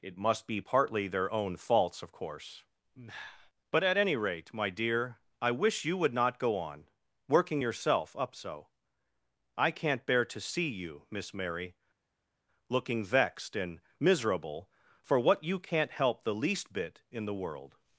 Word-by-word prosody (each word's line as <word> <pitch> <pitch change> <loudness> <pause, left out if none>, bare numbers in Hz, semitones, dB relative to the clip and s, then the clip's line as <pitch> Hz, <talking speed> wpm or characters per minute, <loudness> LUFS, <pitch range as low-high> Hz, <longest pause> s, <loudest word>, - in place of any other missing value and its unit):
It 95 -1 -13
must 110 +3 0
be 110 -3 -3
partly 110 -4 +2
their 95 +1 0
own 105 -5 -2
faults - - +2
of - - -14
course; - - -11 1.1
but 160 - +4
at 185 0 +5
any 205 -1 +5
rate, 90 -6 -3
my 105 -3 -1
dear, 115 +4 -1 0.2
I 120 - +3
wish 215 - +2
you 170 +5 0
would 170 - +2
not 125 +1 +2
go 120 -4 +1
on, 75 -5 -7 0.4
working 165 -5 +4
yourself 120 -4 0
up - - -4
so. - - -11 0.9
I 160 - +4
can't 145 -6 -1
bear 125 -1 +5
to 110 - -9
see 165 - -1
you, 85 - -9
Miss - - -7
Mary, 90 -2 -5 1.0
looking 120 -2 0
vexed 95 - +2
and 85 -3 -5 0.2
miserable - - +2 0.4
for - - +4
what 135 - +4
you 185 +3 -1
can't 165 -4 0
help 130 -5 +1
the - - 0
least 180 - -1
bit - - -6
in 115 -3 -6
the 105 - -3
world. 70 -8 -8
115 Hz, 165 wpm, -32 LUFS, 95-145 Hz, 1.1 s, at